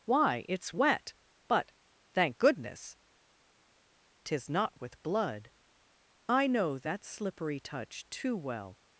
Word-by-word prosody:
Why, 275 +5 +4
it's 185 0 -3
wet, 285 +4 +3 0.4
but, - - +3 0.4
thank - - +3
goodness! - - +3 1.3
'tis 145 -5 -3
not 175 -1 0
with 125 -1 -12
blood. 165 - -1 0.8
I 265 +4 +5
know 190 - +2
that 155 +9 -4
slippery 160 -8 -5
touch - - -9
too 260 -3 -2
well. 120 - -7
180 Hz, 115 wpm, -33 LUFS, 140-230 Hz, 1.3 s, I